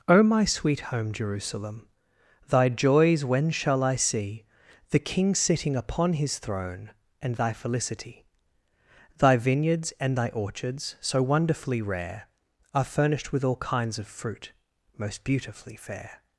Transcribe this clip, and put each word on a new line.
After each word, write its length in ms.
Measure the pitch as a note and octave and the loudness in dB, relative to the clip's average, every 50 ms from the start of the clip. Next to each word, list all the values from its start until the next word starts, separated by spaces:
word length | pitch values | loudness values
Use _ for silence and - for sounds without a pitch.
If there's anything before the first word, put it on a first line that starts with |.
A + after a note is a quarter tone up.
| _ | _
O 160 | - F3 G3 A3 | 8 8 8 8
my 220 | A3 A3 A3 G#3 | 8 6 4 2
sweet 340 | - - - - D3+ C#3+ - | 2 0 0 0 0 0 0
home, 320 | - - - A#2 A2 G#2+ | -4 -4 -4 -2 -2 -2
Jerusalem! 760 | G#2 - A2+ G#2 G2+ G2+ - - - G#2 G2+ G#2+ G#2+ A2+ - _ _ _ _ _ _ _ _ _ _ _ - - | -4 -4 -4 -4 -4 -4 -6 -8 -8 -8 -8 -10 -10 -14 -16 _ _ _ _ _ _ _ _ _ _ _ -4 2
Thy 200 | - B2+ B2+ B2+ | 4 4 4 4
joys 540 | A#2+ - - C3+ C3+ D3+ D#3+ E3+ E3+ D3+ C#3+ | 2 2 4 6 6 8 6 6 4 2 2
when 280 | B2 B2+ C3 D3+ E3 | 0 0 2 2 0
shall 320 | D#3 - - D3+ C#3 C3+ C3 | -2 -2 0 0 2 2 2
I 120 | C3 C3 | 0 0
see 500 | B2 - - - A2+ G#2 G2+ G#2+ A2 _ _ _ _ _ - - _ _ _ | 0 -2 -2 -2 -2 -4 -6 -8 -12 _ _ _ _ _ -20 -20 _ _ _
The 100 | - D3 | 0 0
King 360 | - - - F#3 F#3+ G3 F#3+ | 0 0 0 0 2 2 2
sitting 400 | - - - E3+ D3+ - D3+ C#3 | 0 2 2 0 0 0 -2 -2
upon 380 | B2 - - - - E3+ F3+ | -2 -4 -4 -2 0 2 2
His 260 | F3 C#3+ D3+ C3 - | 2 0 -2 -4 -4
throne, 540 | - - - G2+ F#2+ F#2 F2+ F2+ F#2+ G#2+ G#2+ - _ _ _ _ _ | -8 -6 -6 -6 -6 -6 -8 -10 -12 -16 -18 -20 _ _ _ _ _
And 160 | - B2+ A#2+ | -6 -6 -2
thy 160 | A2+ A#2+ A2+ | -2 -2 -2
felicity? 720 | G#2+ - - A#2+ A#2+ A#2+ - - A2+ - - - - - _ _ _ _ _ _ _ _ _ _ _ _ _ _ _ - - _ _ | -2 -4 -4 -4 -2 -2 -4 -6 -8 -10 -12 -18 -20 -20 _ _ _ _ _ _ _ _ _ _ _ _ _ _ _ -20 -20 _ _
Thy 180 | - C#3+ C3 C3 | 4 4 6 6
vineyards, 560 | A#2+ A2+ C3 C3 C#3+ D#3 D#3+ E3 E3 D#3+ - - _ | 4 2 0 0 2 2 0 0 0 -2 -10 -8 _
and 160 | C#3 C3 C3 | -2 -2 0
thy 140 | B2 A#2 - | 0 -2 -2
orchards, 680 | - A#2 G#2 G2+ - - - B2+ C3 C#3+ - - - _ | -2 -4 -6 -4 -6 -6 -8 -8 -6 -8 -10 -12 -12 _
So 200 | - - - C3+ | -8 -2 0 0
wonderfully 600 | C3 B2+ C#3+ D#3 E3 D#3+ D#3 - - C3 B2+ A#2 | 2 2 2 2 2 2 0 -2 -2 -4 -4 -2
rare, 480 | G#2+ G2+ F#2+ F2+ F2 E2+ F#2+ G#2 - _ _ _ _ _ _ _ _ _ - | -2 -4 -4 -4 -6 -8 -10 -14 -16 _ _ _ _ _ _ _ _ _ -2
Are 120 | C#3+ C3 | -2 -2
furnished 480 | - - - D3 D3+ D3+ C3+ - - - | 0 0 2 2 2 2 -2 -4 -4 -2
with 100 | C#3 C3+ | 0 0
all 140 | C3 B2+ | 0 0
kinds 400 | - - - C#3 B2 A#2 A#2 G#2+ | -2 -4 -4 -2 -2 -2 -2 -4
of 100 | A2+ G2+ | -6 -10
fruit, 460 | - - - - A#2 G2 - - - _ _ _ _ _ _ _ _ _ | -12 -14 -8 -8 -8 -8 -8 -14 -20 _ _ _ _ _ _ _ _ _
Most 300 | - G#2+ G2+ - - _ | -8 -8 -8 -8 -8 _
beautifully 500 | - C3+ C3 - - G#2+ - - B2 A2 | -2 -2 -2 -2 -8 -16 -16 -18 -18 -18
fair. 460 | - - - G#2 - E2+ - - - _ _ _ | -18 -14 -14 -12 -12 -12 -16 -18 -20 _ _ _